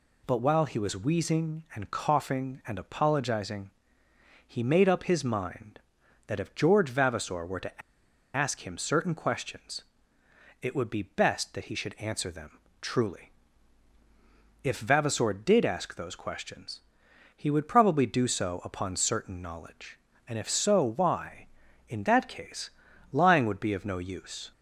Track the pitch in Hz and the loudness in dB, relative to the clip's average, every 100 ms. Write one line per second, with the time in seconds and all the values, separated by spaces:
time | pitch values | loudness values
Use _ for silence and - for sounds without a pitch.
0 | _ _ - 120 127 160 147 117 101 95 | _ _ -2 0 4 2 2 0 -2 -2
1 | 117 170 156 160 160 156 - 110 98 - | 0 0 2 0 0 -8 -10 -12 -8 -4
2 | - 147 - 135 131 131 - 95 - - | 2 2 2 -4 -4 -8 -8 -8 -8 0
3 | 151 151 120 110 98 104 98 _ _ _ | 2 2 0 -4 -4 -8 -10 _ _ _
4 | _ _ _ - _ 123 120 165 190 180 | _ _ _ -20 _ -4 2 6 6 4
5 | - 175 131 107 90 - 107 - _ _ | 2 0 0 -2 -4 -10 -18 -20 _ _
6 | _ _ - 101 95 - 151 208 147 123 | _ _ -8 -6 -6 2 4 6 4 2
7 | 131 113 - 90 85 92 98 - - _ | 2 0 -4 -6 -6 -6 -8 -12 -20 _
8 | _ _ _ 131 139 - - 85 - 151 | _ _ _ -4 -4 -4 -10 -8 0 0
9 | 180 156 143 117 - - - - _ _ | 0 -2 -2 -2 -6 -14 -14 -14 _ _
10 | _ _ _ _ - _ 127 147 113 107 | _ _ _ _ -20 _ -4 -2 -2 -2
11 | 95 - 180 - - - - 110 107 - | -4 2 2 2 -6 -8 -8 -8 -8 -8
12 | 107 107 92 85 78 - _ _ - 135 | -6 -4 -6 -10 -16 -20 _ _ -2 0
13 | 107 - - _ _ _ _ _ _ _ | 0 -4 -18 _ _ _ _ _ _ _
14 | _ _ _ _ _ _ 139 117 110 147 | _ _ _ _ _ _ -6 -4 2 4
15 | 147 - 117 98 110 233 160 90 - - | 4 0 0 0 4 4 4 -4 -8 -10
16 | 87 - - 82 - - - - _ _ | -12 -10 -10 -10 -12 -16 -18 -20 _ _
17 | _ _ - _ 151 151 147 240 214 151 | _ _ -20 _ -2 0 4 6 6 6
18 | 117 123 123 - 95 87 104 - 98 92 | 2 2 0 0 -2 -4 -8 -6 -4 -2
19 | - 110 - 90 87 82 82 _ - - | 0 -2 -4 -10 -10 -12 -14 _ -20 -20
20 | _ _ - 110 98 - 208 202 127 120 | _ _ -8 -6 -2 0 4 4 4 2
21 | 175 107 80 - - - - _ _ 110 | 0 0 -4 -16 -20 -20 -20 _ _ -4
22 | 101 247 247 - - - - _ _ - | 4 2 2 -14 -14 -12 -14 _ _ -20
23 | - 131 180 165 113 95 107 95 101 92 | -4 4 6 8 4 0 0 -2 -2 -4
24 | 90 90 - - - _ | -4 -8 -10 -14 -14 _